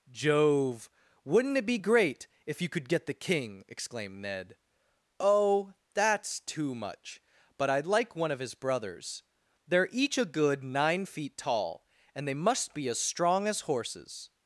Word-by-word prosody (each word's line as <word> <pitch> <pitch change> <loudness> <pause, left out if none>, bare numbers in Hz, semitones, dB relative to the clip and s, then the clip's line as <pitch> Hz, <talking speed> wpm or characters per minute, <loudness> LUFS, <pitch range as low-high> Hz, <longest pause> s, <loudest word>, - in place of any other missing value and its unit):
"Jove! 140 -2 +3 0.3
Wouldn't 260 - +3
it 265 - +1
be 245 0 +1
great 210 - +3 0.2
if 150 +3 -6
you 175 - -1
could 170 -8 -5
get 170 -3 0
the 140 - -4
king!" 120 - -3
exclaimed 105 -4 -9
Ned. 95 -2 -8 0.6
"Oh, 200 0 +4 0.2
that's 205 0 +2
too 145 -4 -5
much, 110 -4 -10 0.4
but 140 0 +1
I'd 140 +3 +2
like 215 +1 +2
one 165 -2 -1
of 135 - -4
his 125 -5 -6
brothers. 130 -2 -5 0.4
They're 180 +1 +4
each 270 +3 +1
a 250 - +4
good 145 - +1
nine 155 +8 +1
feet 150 -7 -9
tall, - - -2 0.3
and 140 +1 -6
they 135 - -1
must 225 - +1
be 145 -4 -4
as 115 - -1
strong 180 +4 +2
as 210 0 0
horses." - - -5
150 Hz, 160 wpm, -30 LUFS, 130-200 Hz, 0.6 s, Oh